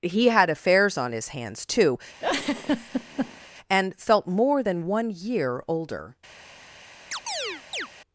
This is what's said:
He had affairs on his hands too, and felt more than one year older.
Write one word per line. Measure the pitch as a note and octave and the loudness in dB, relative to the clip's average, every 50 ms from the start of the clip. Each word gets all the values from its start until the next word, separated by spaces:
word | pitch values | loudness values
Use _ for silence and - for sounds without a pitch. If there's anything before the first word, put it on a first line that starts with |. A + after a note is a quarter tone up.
He | - F3 F3 G#3+ B3 | -6 -2 0 4 4
had | A#3+ A3+ G#3+ F#3 E3 | 6 6 6 4 4
affairs | D3+ - - F#3 F3+ F#3+ G3+ G3+ - | 2 0 4 4 6 6 6 4 2
on | D3 B2 B2 | -2 -4 -2
his | A#2 A2+ - - | -4 -6 -8 -8
hands | - C#3 A#2 G#2 - - - | -10 -10 -10 -10 -10 -12 -10
too, | - - A#3+ G3 D3 B2 - - - - - - - - C#4 - - B3+ - - - D4 A#3 - - - C4 - - - - - - - - - - - - - _ | -4 2 4 4 4 4 0 -6 -20 -14 -6 -4 -4 -4 -2 -2 -4 -6 -4 -2 -4 -4 -4 -4 -8 -8 -8 -8 -6 -6 -6 -6 -6 -8 -20 -20 -20 -20 -20 -4 _
and | G3 F#3+ F#3+ F#3 - | 2 2 2 0 -6
felt | - - - A3 G3+ - | -6 2 2 2 2 4
more | - F3+ G3+ A#3 C#4 C#4+ C#4 | 0 0 2 2 2 2 2
than | A#3+ G#3 F3+ E3+ E3 | 0 0 -2 -2 -2
one | E3+ G3+ A3 A#3 A3+ | -2 -2 -2 -2 -4
year | G3+ E3 F3+ A3 B3+ G3+ C#3 B2+ B2 C3 - | -6 -8 -8 -4 -2 -2 -2 -2 -2 -4 -4
older. | - E3 E3 E3 D3 G#2 D2+ D2+ F#2+ B2 _ - - - - - - - - - - - - - - - - - - - - - A5+ F#5+ D#5+ C5 A4 F4 D4 - - - - - - - - - _ | -4 -4 -4 -4 -6 -10 -10 -10 -14 -18 _ -20 -20 -20 -20 -20 -20 -20 -20 -20 -20 -20 -20 -20 -20 -20 -20 -16 -14 -14 -14 -12 -10 -8 -6 -6 -8 -8 -12 -12 -12 -10 -10 -10 -12 -14 -20 -20 _